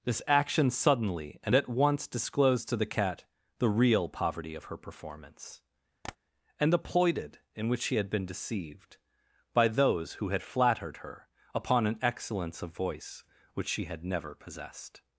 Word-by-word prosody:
This 120 -3 -2
action 145 -1 +4
suddenly 110 - +1
and - - +3
at - - +5
once 145 +4 +2
disclosed 125 0 +1
to 120 - 0
the 110 -1 0
cat 100 -4 -2 0.3
the 120 - +3
real 110 -4 +4
poverty 80 +2 -4
of - - -11
her - - -9
performance; 75 -2 -14 1.0
and 150 +3 +4
the - - +6
ploited 175 0 0 0.2
in 110 +2 -3
which 125 -1 0
she - - 0
had 100 -3 -1
been 95 -3 -1
deceived 90 -3 -8 0.6
by 115 -1 +6
those 110 -8 +1
who 100 - -2
had 95 -1 -1
flattered 125 -3 +1
her - - -14 0.3
upon 120 -4 +2
an 110 +1 -2
excellence 100 -8 -3
of 85 -1 -7
voice 95 +2 -6 0.3
which - - -5
she - - -1
had 85 +1 -9
never 85 -5 -4
possessed. - - -13
110 Hz, 160 wpm, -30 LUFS, 90-125 Hz, 1.0 s, the